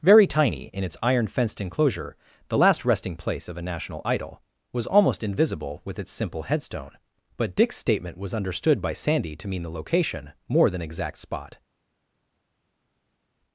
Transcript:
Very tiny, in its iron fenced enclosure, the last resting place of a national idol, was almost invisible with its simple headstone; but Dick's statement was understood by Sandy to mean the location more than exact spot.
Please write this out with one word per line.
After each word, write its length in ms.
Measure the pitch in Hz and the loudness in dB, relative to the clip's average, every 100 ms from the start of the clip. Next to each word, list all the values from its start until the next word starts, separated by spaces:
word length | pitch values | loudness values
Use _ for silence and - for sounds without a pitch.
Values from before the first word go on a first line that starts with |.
Very 220 | 160 220 | 10 8
tiny, 460 | 196 151 139 69 - | 8 4 2 0 -6
in 100 | 98 | -4
its 140 | 95 - | -4 0
iron 240 | 120 127 110 | 2 2 0
fenced 340 | - 117 - | 0 -2 -2
enclosure, 540 | 92 - 151 87 73 - _ _ _ | -4 0 0 0 -8 -12 _ _ _
the 80 | 117 | 2
last 300 | 185 - 123 | 4 4 2
resting 300 | 107 98 80 | 0 0 -4
place 320 | - 78 - | -4 -4 -6
of 100 | 85 | -6
a 40 | |
national 400 | 87 85 - 85 110 | -4 -6 -6 -6 -4
idol, 360 | 123 71 - _ _ _ | -4 -4 -14 _ _ _
was 160 | 123 110 | -6 2
almost 360 | 196 170 107 | 4 4 2
invisible 580 | 104 101 151 87 71 76 | -4 0 0 0 -6 -8
with 160 | 98 95 | -8 -8
its 120 | 95 | -4
simple 320 | - 101 82 | -2 -2 -4
headstone; 480 | 80 147 - 80 69 - _ _ _ - | -4 -4 -4 -6 -10 -18 _ _ _ -4
but 200 | 110 92 | -2 2
Dick's 220 | 233 - | 2 2
statement 400 | - 110 90 87 | 0 0 -2 -6
was 160 | 95 | -4
understood 480 | 110 95 - 160 127 | -2 -2 0 2 2
by 120 | 85 | 0
Sandy 420 | 78 - 156 82 76 | 0 0 0 -2 -8
to 120 | 98 | -6
mean 140 | 92 | -4
the 80 | 85 | -4
location 600 | 82 78 180 165 78 71 - - | -8 -2 0 0 -6 -12 -20 -2
more 220 | 143 127 | 2 2
than 120 | 87 | 2
exact 380 | 80 80 78 - | -6 -4 -6 -6
spot. 380 | - 73 71 - _ _ _ _ _ _ _ _ _ _ _ _ _ _ _ _ _ _ _ | -6 -8 -8 -20 _ _ _ _ _ _ _ _ _ _ _ _ _ _ _ _ _ _ _